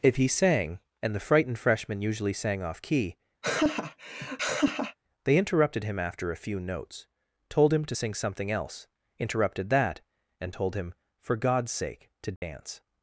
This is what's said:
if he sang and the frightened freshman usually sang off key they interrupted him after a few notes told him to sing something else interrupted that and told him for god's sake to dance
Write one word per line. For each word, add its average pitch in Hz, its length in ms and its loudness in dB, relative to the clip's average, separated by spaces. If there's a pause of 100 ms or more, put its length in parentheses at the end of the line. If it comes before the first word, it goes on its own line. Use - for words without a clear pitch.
if 131 120 6
he 131 120 4
sang 107 520 2 (240)
and 110 100 0
the 101 60 -2
frightened 139 400 4
freshman 110 420 0
usually 104 320 0
sang 98 300 -2
off 82 180 -6
key 113 360 0 (2000)
they 139 120 4
interrupted 156 460 2
him 104 160 -4
after 87 320 -4
a 82 60 -4
few 101 220 -6
notes 90 480 -8 (420)
told 151 240 6
him 156 120 2
to 131 100 -6
sing 113 220 -4
something 101 360 -4
else - 360 -6 (320)
interrupted 107 520 0
that 127 300 2 (400)
and 90 140 -6
told 95 240 -2
him 87 180 -6 (260)
for 120 180 -2
god's 127 340 0
sake - 380 -6 (120)
to - 100 -6
dance 82 500 -12 (220)